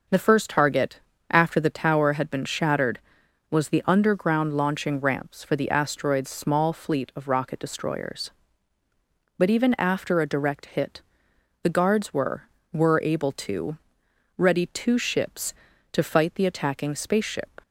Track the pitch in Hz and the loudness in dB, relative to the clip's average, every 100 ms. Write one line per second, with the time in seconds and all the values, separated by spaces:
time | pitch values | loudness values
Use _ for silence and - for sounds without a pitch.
0 | _ 185 - 220 - - 147 131 117 - | _ 2 4 4 4 2 2 2 -2 -6
1 | _ _ _ 170 170 165 151 - 165 156 | _ _ _ 4 4 2 0 0 2 4
2 | 147 147 143 135 - - 160 143 127 104 | 2 0 -4 -4 -6 -2 0 2 0 -2
3 | _ _ _ _ _ 156 143 156 - 190 | _ _ _ _ _ -2 0 0 4 4
4 | 214 202 170 156 156 147 143 147 147 143 | 4 0 0 0 0 0 -2 -2 -4 -2
5 | 135 - - - - 135 139 143 147 - | 0 -2 -8 -20 -4 -2 0 0 -2 -4
6 | 147 135 131 - - 147 160 165 - 147 | 0 0 -2 -8 -2 0 0 -4 -4 -4
7 | 123 - 135 131 127 - - - - 69 | -4 -10 -2 -2 -2 -8 -10 -8 -6 -6
8 | 50 - - _ _ _ _ _ _ _ | -8 -10 -14 _ _ _ _ _ _ _
9 | _ _ _ - 185 226 254 240 180 185 | _ _ _ 0 2 4 2 2 0 -2
10 | - 175 151 143 143 143 - - 139 - | 0 0 2 0 -2 -4 -8 -6 -6 -10
11 | _ _ _ _ _ _ 175 165 180 214 | _ _ _ _ _ _ -2 0 2 0
12 | - 143 131 - _ _ _ 156 160 156 | 0 -4 -4 -6 _ _ _ 0 2 2
13 | - 160 143 - - 95 82 156 _ _ | 0 -2 -2 -4 -6 -4 -6 -10 _ _
14 | _ _ _ - 180 175 170 - - 240 | _ _ _ 0 2 2 -2 -4 -2 0
15 | - 143 - - - - _ _ _ - | 0 -2 -4 -6 -10 -10 _ _ _ -4
16 | 160 160 165 - 185 - 147 135 147 147 | 2 2 2 0 -2 -2 -4 -2 -6 -6
17 | - 214 - - - - _ | -2 -2 -2 -8 -10 -18 _